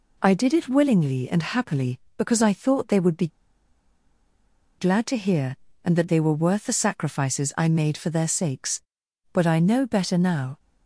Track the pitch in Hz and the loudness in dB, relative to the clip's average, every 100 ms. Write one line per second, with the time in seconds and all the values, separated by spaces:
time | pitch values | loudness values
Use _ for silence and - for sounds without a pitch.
0 | _ _ 196 190 254 320 285 262 294 202 | _ _ 2 2 2 0 0 0 4 2
1 | 143 131 127 175 156 240 - 139 131 127 | 2 -2 -2 -4 -2 -4 -2 -2 -2 -6
2 | - - 214 226 220 190 - 269 - 202 | -14 -8 -2 2 2 2 0 -2 2 2
3 | 180 160 165 _ _ _ _ _ _ _ | 2 0 -4 _ _ _ _ _ _ _
4 | _ _ _ _ _ _ _ _ 180 196 | _ _ _ _ _ _ _ _ 0 0
5 | 233 240 190 170 131 135 - - - 170 | 0 -4 0 0 -2 -8 -18 -8 -2 0
6 | 170 160 156 151 165 208 - - 214 190 | 2 2 2 2 0 0 -2 -2 -2 -2
7 | 151 - 135 - 139 - 165 160 151 147 | -6 -2 -4 -2 -4 -2 0 2 0 -2
8 | 170 160 160 - 170 131 - - _ _ | -4 -4 -2 -2 -4 -4 -8 -10 _ _
9 | _ _ _ 190 165 160 175 247 269 214 | _ _ _ 0 2 2 2 2 0 -2
10 | 180 175 185 160 131 143 _ _ | 0 0 0 -2 -6 -10 _ _